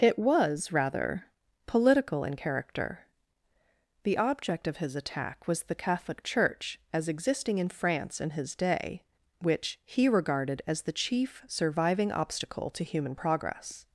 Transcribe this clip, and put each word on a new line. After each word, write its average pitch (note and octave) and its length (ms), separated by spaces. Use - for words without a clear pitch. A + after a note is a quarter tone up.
It A#3 160
was, G#3 540
rather, C3+ 540
political A#3+ 560
in C#3+ 120
character. - 720
The G3+ 120
object A3+ 500
of D#3 120
his C#3 180
attack - 500
was E3+ 180
the - 180
Catholic - 420
Church - 560
as D#3+ 160
existing G3+ 480
in F3+ 100
France - 540
in D#3 80
his D3 260
day, - 480
which - 420
he B3+ 240
regarded C#3 580
as D#3+ 160
the D#3 120
chief - 560
surviving E3+ 640
obstacle - 580
to - 140
human C#3+ 320
progress. - 680